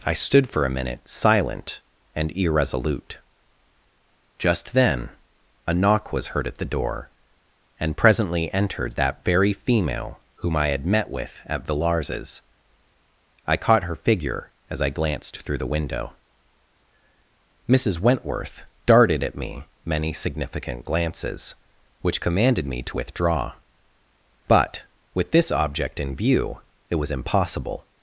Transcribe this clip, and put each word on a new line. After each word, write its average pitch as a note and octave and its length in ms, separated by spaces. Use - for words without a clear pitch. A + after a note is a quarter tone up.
I E2 100
stood C3+ 360
for C#2+ 160
a C2 40
minute B1+ 360
silent D2+ 760
and D#2+ 200
irresolute. D2+ 840
Just - 340
then D#2+ 360
a E2+ 80
knock G2+ 360
was C2 180
heard C2 180
at - 100
the - 80
door, B1 460
and D#2+ 180
presently F2 540
entered G2 440
that C#2 280
very F#2+ 300
female C2+ 680
whom E2 200
I D2+ 140
had C#2 180
met G#2+ 240
with B1+ 340
at C#2+ 220
Villars's. D2+ 760
I D#2+ 120
caught A2 260
her E2+ 120
figure D#2 560
as C#2 100
I C#2 80
glanced D2+ 540
through C#2+ 160
the C2 80
window. B1+ 460
Missus A#2 320
Wentworth E2 640
darted G2+ 360
at C2+ 140
me A#1 280
many D#2+ 280
significant C#2 680
glances, D#2+ 720
which - 200
commanded F#2+ 440
me B1+ 180
to - 140
withdraw; C2+ 560
but, - 360
with F2+ 180
this E3 200
object C#2+ 480
in C#2 160
view, D2 460
it F2 60
was D2 160
impossible. C2+ 800